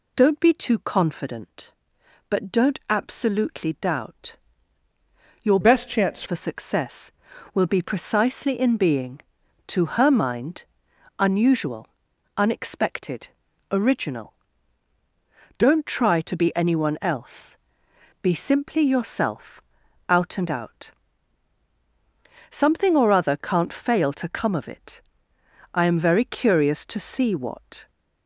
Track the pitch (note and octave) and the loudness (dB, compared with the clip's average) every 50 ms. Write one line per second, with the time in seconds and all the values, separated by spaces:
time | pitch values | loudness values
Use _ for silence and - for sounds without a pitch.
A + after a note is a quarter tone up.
0 | _ _ _ - B3+ D4+ D4+ _ - E4 D#4+ - - - A#3 G3+ _ - - G3+ | _ _ _ 4 4 4 4 _ 2 2 2 2 0 -2 -2 -2 _ -2 0 0
1 | E3+ D#3+ - - C#3+ C3 B2 A#2 G#2 _ _ - - - _ _ _ _ _ _ | 0 0 -2 -4 -10 -8 -8 -10 -12 _ _ -20 -20 -20 _ _ _ _ _ _
2 | _ _ _ _ _ _ G#3 - - F#3+ - A#3 A#3+ C#4+ C4+ - _ - G#3+ G#3 | _ _ _ _ _ _ -4 -4 -4 -2 0 2 2 2 0 -4 _ -2 -2 -2
3 | - - - - - A3+ G3+ G#3 G#3+ - _ - - D#3+ D#3+ _ - F#3 D#3 C3 | -2 -8 -10 -4 -2 -2 0 0 -2 -4 _ -6 -6 -6 -6 _ -4 -2 -2 -2
4 | A2 - _ _ - - - _ _ _ _ _ _ _ _ _ _ _ _ _ | -6 -10 _ _ -18 -18 -18 _ _ _ _ _ _ _ _ _ _ _ _ _
5 | _ _ _ _ _ _ _ _ _ G#3+ G3 G3 - A3+ B3+ B3+ - - - A#3 | _ _ _ _ _ _ _ _ _ 2 2 6 6 4 4 4 0 -4 0 0
6 | G3 E3 - - - - F3 - - D#3 - - - - - F3 C3+ A#2 - - | 0 0 -2 -6 -8 -6 -6 -6 -6 -8 -8 -8 -10 -4 -4 -4 -4 -4 -10 -18
7 | - - _ _ _ _ - - - - _ G3 F#3 E3 G3+ F#3 F3 - - F3 | -20 -20 _ _ _ _ -20 -20 -20 -6 _ -2 0 2 0 -2 -2 -4 -8 -8
8 | - - - G#3 A3 B3+ - - - C#4 C4 - C4 B3 A#3 G#3 G3+ E3+ D3 C3+ | -4 -2 0 2 2 0 -2 -2 -4 -4 -2 0 0 0 2 2 2 2 2 0
9 | B2+ B2+ C3 D3 _ _ _ _ _ _ _ _ _ - - F#3 F3 - - - | -2 -6 -12 -16 _ _ _ _ _ _ _ _ _ -4 -2 0 0 0 2 2
10 | B3+ D4+ C#4+ A3 C#3+ B2+ B2 A#2+ A#2+ D#3+ F3+ - - _ _ _ _ _ _ _ | 4 4 4 4 2 0 -4 -6 -8 -10 -12 -12 -20 _ _ _ _ _ _ _
11 | _ - _ - G3 F#3+ F#3+ G3+ A3+ C4 C4+ - - C#3 A#2+ F#2 - _ _ _ | _ -20 _ 0 0 2 2 4 4 4 4 2 0 -6 -8 -8 -14 _ _ _
12 | _ _ _ _ _ _ _ - G3+ G#3+ - - - - - _ A3 - _ - | _ _ _ _ _ _ _ 0 0 0 0 -4 -6 -12 -4 _ -4 -4 _ -10
13 | - - C3 A2+ - - _ _ _ _ _ _ _ _ - G3 G3+ B3+ C4+ - | -10 -10 -10 -10 -12 -20 _ _ _ _ _ _ _ _ -4 0 2 0 0 0
14 | - D#3 B2+ A#2 G#2+ - _ _ _ _ _ _ _ _ _ _ _ _ _ _ | -4 -8 -8 -8 -12 -14 _ _ _ _ _ _ _ _ _ _ _ _ _ _
15 | _ _ _ _ _ _ _ _ - _ _ _ A#3 C4 D#4+ D#4+ D4 - - - | _ _ _ _ _ _ _ _ -20 _ _ _ 4 4 4 4 0 -4 -2 0
16 | B3+ G#3 F3 E3 E3 - F#3 D#3+ F3 D#3+ - F3 E3+ F3 E3 D#3+ D#3 D3+ D3+ - | 2 2 2 2 0 -4 -2 0 0 0 2 0 0 0 2 2 0 -2 -2 -2
17 | - F#3 D3+ A#2 - - - - - - - _ _ _ _ _ _ _ _ _ | -2 -4 -4 -4 -8 -14 -18 -16 -16 -18 -20 _ _ _ _ _ _ _ _ _
18 | _ _ _ _ - F#3 F3 - - - C#4 C#4+ C#4+ - - D#4+ D4+ C4+ C4 B3+ | _ _ _ _ -2 -2 -2 -2 0 0 0 0 0 -2 0 0 2 2 2 0
19 | A3+ - - - D#3+ A#2 G#2+ - - - - - _ _ _ _ _ _ _ _ | -2 -4 -4 -2 -2 -2 -2 -6 -16 -20 -20 -20 _ _ _ _ _ _ _ _
20 | _ - F3+ F3 F3 _ - - F3+ E3 D3+ B2 A2+ - _ _ - - _ _ | _ 2 2 2 2 _ -4 -6 -4 -4 -4 -6 -8 -12 _ _ -20 -20 _ _
21 | _ _ _ _ _ _ _ _ _ _ _ _ _ _ _ _ _ _ _ _ | _ _ _ _ _ _ _ _ _ _ _ _ _ _ _ _ _ _ _ _
22 | _ _ _ _ _ _ _ - - _ - - C#4 D4+ D#4+ - - F#4+ E4 D4 | _ _ _ _ _ _ _ -20 -20 _ -2 0 2 2 2 2 2 2 4 4
23 | B3 G#3+ G3+ F#3 E3+ - C#3+ - - - G3 F3 F3 - - - - - A#3 G#3 | 4 4 4 4 2 0 -2 -2 -2 -2 0 0 0 0 -6 -8 -4 -2 0 2
24 | D#3 C#3 C#3 - - E3+ - - - A3 F#3+ D3 - - - _ _ - - - | 0 0 -2 -4 -10 -10 -8 -4 -2 -2 -2 -2 -4 -8 -16 _ _ -18 -18 -18
25 | _ _ _ _ _ _ _ _ _ _ _ _ - _ - F3+ E3+ F3 F3 E3 | _ _ _ _ _ _ _ _ _ _ _ _ -20 _ -2 0 2 2 2 2
26 | D#3 E3+ E3+ G3+ B3 _ - - - A#3 F#3 D#3+ D3 C#3+ D3+ - - - - G#3 | 2 2 2 2 0 _ -6 0 2 4 4 4 4 2 0 -2 -6 -8 -8 -8
27 | - - - - C4 A3+ G3 C#3+ B2 A2+ - - _ _ - - - _ _ _ | -8 -8 -4 -2 0 0 0 -2 -4 -6 -8 -10 _ _ -18 -18 -18 _ _ _
28 | _ _ _ _ _ | _ _ _ _ _